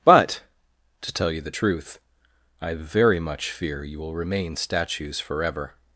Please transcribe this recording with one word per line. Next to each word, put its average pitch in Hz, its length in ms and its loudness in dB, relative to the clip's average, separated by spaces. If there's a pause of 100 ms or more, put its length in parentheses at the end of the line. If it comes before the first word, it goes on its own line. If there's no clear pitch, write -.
But, 156 380 8 (600)
to - 120 -12
tell 85 180 0
you 80 100 -4
the 73 100 -8
truth, 87 500 -2 (600)
I 82 120 -4
very 87 460 2
much 73 320 -6
fear 76 320 -6
you 73 160 -10
will 80 160 -8
remain 85 400 -4
statues 78 640 -4
forever." 73 580 -6 (180)